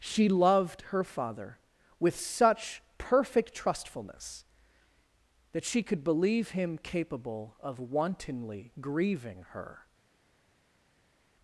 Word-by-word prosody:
She 215 -1 +4
loved 185 -2 +5
her 190 -1 0
father 120 - -8 0.4
with 175 -1 +2
such 225 -2 +3 0.2
perfect 245 -3 +3
trustfulness - - -6 1.1
that 165 - -4
she 240 -3 +1
could 195 -8 -3
believe 190 +8 +2
him 175 -3 -2
capable 120 -11 -6
of 130 -3 -9
wantonly 125 - -4
grieving 140 - -2
her. - - -14
170 Hz, 95 wpm, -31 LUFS, 130-195 Hz, 1.1 s, loved